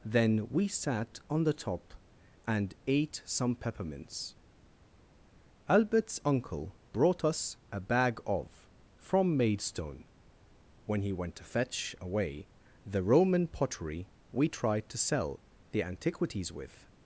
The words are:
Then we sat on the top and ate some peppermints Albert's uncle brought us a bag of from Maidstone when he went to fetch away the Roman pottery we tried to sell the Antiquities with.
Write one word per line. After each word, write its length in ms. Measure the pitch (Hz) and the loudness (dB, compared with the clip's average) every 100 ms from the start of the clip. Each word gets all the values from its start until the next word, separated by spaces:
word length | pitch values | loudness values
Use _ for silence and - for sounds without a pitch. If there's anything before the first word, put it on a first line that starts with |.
Then 440 | 110 117 113 110 110 | 2 4 4 2 2
we 180 | 139 202 | 0 0
sat 520 | - 151 113 117 - - | -2 -2 -2 -4 -10 -4
on 140 | 156 | 0
the 100 | 156 | 2
top 400 | 147 - 87 - - - - - - - | 0 -4 -4 -8 -20 -20 -20 -20 -12 -2
and 260 | 107 98 - - | 0 -2 -4 0
ate 340 | 139 151 - | 0 0 -6
some 300 | - - 123 | -6 0 0
peppermints 800 | 120 120 - 85 69 - - - - - - - - - - - - - - - - - | 0 -4 -4 -8 -8 -12 -12 -12 -14 -20 -20 -20 -20 -20 -20 -20 -20 -20 -20 -20 -20 4
Albert's 480 | 190 214 226 - - | 4 6 0 0 -4
uncle 500 | 147 135 - 78 80 - - | 2 2 0 -8 -8 -12 -8
brought 320 | 104 165 180 | 2 2 4
us 320 | 156 160 - - - | 0 0 -6 -10 -10
a 80 | 101 | -10
bag 400 | 92 120 127 113 | 0 2 2 0
of 420 | - 95 67 - - - - - | -2 -2 -2 -16 -20 -20 -20 -20
from 400 | - 190 185 147 | 0 2 4 4
Maidstone 680 | 117 101 - - 78 65 - - - - - - - - | 2 2 -4 -6 -8 -12 -18 -20 -20 -20 -20 -20 -20 -16
when 180 | - 104 | -4 -2
he 120 | 101 | -2
went 240 | 90 87 - | -4 -6 -8
to 80 | |
fetch 500 | - 120 127 - - - | -4 -2 -2 -4 -8 -8
away 480 | 92 104 87 73 - - - - | -2 0 0 -4 -12 -20 -20 -18
the 160 | 101 98 | -4 0
Roman 460 | 92 139 190 180 170 | 6 6 6 2 0
pottery 600 | - 143 - 80 80 98 - - | -2 -4 -2 -6 -6 -10 -18 -8
we 160 | 123 151 | 0 0
tried 400 | - 117 107 - | 2 0 0 -2
to 80 | - | -4
sell 480 | - 143 78 67 - - - | 0 0 -2 -6 -14 -20 -4
the 100 | 107 | -4
Antiquities 720 | 87 90 135 - 175 101 85 | -2 -2 -4 -2 -2 -2 -6
with. 380 | 76 67 - - - | -8 -14 -16 -20 -20